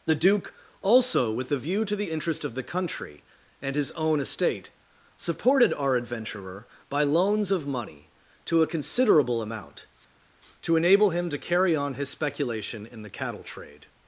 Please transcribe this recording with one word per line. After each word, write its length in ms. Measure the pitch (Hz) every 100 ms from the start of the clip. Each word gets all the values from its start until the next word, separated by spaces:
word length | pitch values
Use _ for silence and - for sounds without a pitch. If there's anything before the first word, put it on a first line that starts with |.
The 100 | -
Duke 380 | 147 185 202 - - - _
also, 500 | 190 247 247 151 117
with 200 | 113 127
a 60 | 139
view 280 | 117 196
to 100 | 208
the 140 | 196 196
interest 340 | 156 165 156
of 120 | 143
the 80 | 117
country 600 | - 175 185 - 87 73 _ _ _ _
and 140 | 135
his 160 | 143 139
own 280 | - 160 151
estate, 520 | 135 - 175 107 - _ _ _ _
supported 580 | - - 160 240 277 214
our 200 | 147 139
adventurer 720 | 127 117 117 107 104 95 95 - - _
by 140 | 139
loans 480 | 147 156 196 214 202
of 160 | 190 143
money 420 | 131 98 76 - _ _ _
to 180 | - 165
a 40 | 160
considerable 760 | 165 135 - 240 165 120 117
amount, 420 | 107 110 76 - - _ _ _ _ _ - _
to 140 | - 165
enable 340 | 170 196 202
him 180 | 170 175
to 80 | 143
carry 360 | - 175 185
on 200 | 151 143
his 140 | 127 139
speculation 760 | - 147 143 127 113 101 110 110
in 160 | 117
the 80 | 107
cattle 320 | - 127 104
trade. 440 | - - 80 73 - _